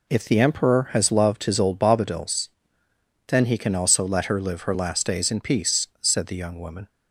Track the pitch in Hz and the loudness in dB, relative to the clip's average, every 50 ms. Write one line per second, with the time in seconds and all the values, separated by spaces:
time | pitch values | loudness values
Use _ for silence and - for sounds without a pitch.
0 | _ _ 147 110 - - 120 107 123 143 156 - - 127 123 127 127 - - 113 | _ _ -2 -2 0 2 4 4 4 4 2 2 2 2 4 2 0 0 2 2
1 | 101 - 113 107 107 107 104 _ - - 98 110 101 95 92 92 107 107 113 113 | 4 4 4 4 4 2 2 _ -4 -2 0 2 2 0 2 2 2 2 4 2
2 | 104 - 87 80 80 - - - - - _ _ _ _ _ _ _ _ _ _ | 0 -6 -6 -8 -8 -6 -6 -6 -8 -8 _ _ _ _ _ _ _ _ _ _
3 | _ _ _ _ _ - 131 127 123 117 120 107 - 110 95 92 90 - - - | _ _ _ _ _ 0 2 2 2 2 0 -2 -2 -2 -2 0 2 2 2 2
4 | 95 92 98 90 - - 107 98 95 95 87 85 - - 95 92 90 85 82 - | 2 0 0 -2 0 0 -2 -2 -2 -4 -6 -6 -4 -4 -2 -2 -2 -4 -4 -4
5 | - - 92 90 90 - 113 104 - - 147 107 - - - - - _ _ _ | -4 -2 -2 -2 -2 -2 -4 -4 -2 -2 -4 -2 -2 -2 -2 -2 -4 _ _ _
6 | - - - - 90 - 95 90 87 85 87 85 85 82 82 87 98 _ _ _ | -4 -2 -2 -2 -4 -6 -8 -8 -8 -10 -10 -10 -12 -12 -12 -12 -14 _ _ _
7 | _ _ | _ _